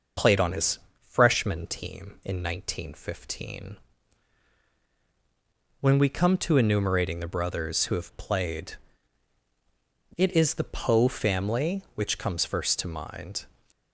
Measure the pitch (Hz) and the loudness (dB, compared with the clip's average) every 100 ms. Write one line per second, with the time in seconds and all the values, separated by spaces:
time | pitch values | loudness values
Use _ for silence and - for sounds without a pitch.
0 | _ - 123 98 90 90 - - - _ | _ 2 4 4 2 0 -2 -4 -12 _
1 | _ - 117 - 104 82 82 - 85 85 | _ 4 4 4 -2 -4 -6 -8 -10 -12
2 | 98 - - 92 87 87 - - 80 - | -16 -12 -6 -4 -4 -6 -6 -8 -10 -10
3 | - 85 - - - 98 92 104 _ _ | -10 -10 -12 -10 -10 -10 -12 -14 _ _
4 | _ _ _ _ _ _ _ _ _ _ | _ _ _ _ _ _ _ _ _ _
5 | _ _ _ _ _ _ _ _ 135 139 | _ _ _ _ _ _ _ _ 2 4
6 | 139 - 180 185 - 147 110 101 98 92 | 4 4 2 2 2 4 4 2 2 2
7 | 90 85 85 87 87 85 80 80 - 92 | 0 -4 -4 -2 -2 -4 -4 -4 -2 -2
8 | - - - 98 90 80 87 - - _ | -4 -16 -4 -2 -2 -6 -10 -16 -20 _
9 | _ _ _ _ _ _ _ _ _ _ | _ _ _ _ _ _ _ _ _ _
10 | _ - 180 165 160 - - - - 113 | _ 0 2 4 2 0 -4 -2 2 4
11 | 127 - 110 92 101 117 156 196 - - | 4 2 0 2 0 0 -2 -4 -8 -6
12 | 104 - 104 87 - 90 - - 87 80 | -4 -2 -2 -2 -2 -2 -2 -2 -4 -6
13 | 76 85 85 101 - _ _ _ _ | -8 -12 -10 -10 -12 _ _ _ _